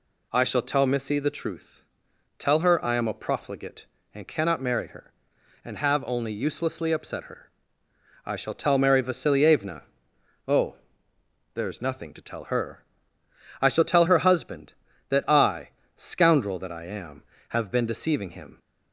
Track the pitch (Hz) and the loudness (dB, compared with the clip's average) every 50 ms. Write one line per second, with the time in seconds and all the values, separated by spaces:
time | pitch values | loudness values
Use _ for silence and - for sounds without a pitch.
0 | _ _ _ _ _ _ - 123 127 - - 127 - - - 139 139 131 135 135 | _ _ _ _ _ _ 0 0 0 2 0 -2 -2 2 2 2 2 2 0 -2
1 | - - 147 143 135 143 - - - 113 90 78 - - - - _ _ _ _ | -2 -2 -2 0 0 -2 -4 -2 -8 -8 -8 -8 -14 -20 -20 -20 _ _ _ _
2 | _ _ _ _ _ _ _ _ - 139 147 160 170 180 175 - - 117 120 120 | _ _ _ _ _ _ _ _ 0 2 2 4 4 4 2 2 2 0 0 0
3 | 117 113 107 - - - 139 - - - 101 92 98 92 - - - _ _ _ | 0 -2 -4 -4 -2 -2 -2 -2 -4 -10 -10 -10 -10 -12 -12 -14 -20 _ _ _
4 | _ _ _ 104 98 - - - 156 170 170 120 131 127 123 113 101 90 - 85 | _ _ _ -14 -14 -8 -4 -2 0 0 0 0 0 -2 -2 -2 -4 -6 -12 -18
5 | - - _ _ _ _ _ _ _ _ _ _ _ 123 110 98 147 143 143 147 | -20 -20 _ _ _ _ _ _ _ _ _ _ _ -10 -6 -2 0 0 0 0
6 | 127 - 127 120 117 110 107 101 127 151 - - 170 160 - - 165 160 160 151 | 0 -2 -2 -2 -2 -2 -4 -2 -2 -2 -2 0 -2 -2 -2 -2 -2 -2 -2 -2
7 | - - - 90 - - - - - _ _ _ _ _ _ _ _ _ _ _ | -4 -6 -8 -8 -8 -10 -18 -18 -20 _ _ _ _ _ _ _ _ _ _ _
8 | _ _ _ _ _ - 104 98 - 110 104 - - 151 139 135 135 135 135 131 | _ _ _ _ _ -6 -6 -6 -4 -8 -8 -2 0 2 4 4 4 4 4 4
9 | 120 127 123 - - 151 143 135 147 160 160 117 101 98 85 76 - _ _ _ | 2 0 -6 -2 0 2 2 4 6 6 4 4 2 -8 -10 -12 -16 _ _ _
10 | _ _ _ _ _ _ _ _ _ - 143 139 101 78 - - _ _ _ _ | _ _ _ _ _ _ _ _ _ 2 2 2 2 0 -6 -16 _ _ _ _
11 | _ _ _ _ _ _ _ _ _ _ _ 117 110 98 87 - 123 131 127 - | _ _ _ _ _ _ _ _ _ _ _ -6 -4 -4 -6 -4 -4 -6 -4 -6
12 | 87 76 - - _ - - 82 73 - 127 123 92 71 71 - _ _ _ _ | -12 -14 -14 -16 _ -12 -12 -12 -8 -4 -4 -4 -4 -6 -10 -18 _ _ _ _
13 | _ _ _ _ _ _ _ _ - - - - - 135 - - 165 - - 175 | _ _ _ _ _ _ _ _ -20 -20 -6 0 0 2 4 2 2 4 4 4
14 | 170 170 180 151 - 185 185 170 - - 95 76 - - _ _ _ _ _ _ | 6 6 4 4 4 4 2 2 0 -8 -12 -12 -12 -20 _ _ _ _ _ _
15 | _ _ 135 139 - - 151 147 131 104 87 82 71 - _ _ _ _ _ _ | _ _ -2 -2 2 4 4 4 4 2 0 -4 -12 -16 _ _ _ _ _ _
16 | - - - - - 170 165 147 101 101 92 85 92 87 85 85 82 87 104 104 | -8 -8 0 4 4 6 6 4 2 0 -4 -4 -6 -8 -8 -8 -8 -8 -8 -8
17 | 90 80 73 71 _ _ _ _ _ _ - 120 110 92 120 123 117 110 113 - | -10 -12 -14 -18 _ _ _ _ _ _ -2 -2 -2 2 0 0 0 0 -2 -2
18 | - 160 156 117 101 85 - 95 80 71 71 _ _ _ _ _ _ _ | 0 -2 -2 -2 -2 -8 -10 -14 -16 -16 -18 _ _ _ _ _ _ _